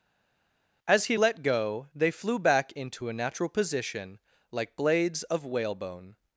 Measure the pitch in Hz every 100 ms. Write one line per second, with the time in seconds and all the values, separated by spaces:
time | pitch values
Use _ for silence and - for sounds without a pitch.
0 | _ _ _ _ _ _ _ _ - 202
1 | - 226 220 220 139 120 107 107 139 147
2 | 160 - 202 240 165 139 139 143 131 -
3 | 120 113 123 - 170 - 185 143 - 110
4 | 95 98 _ _ _ 120 113 - 147 165
5 | 175 160 - 165 139 123 110 98 95 90
6 | 92 - _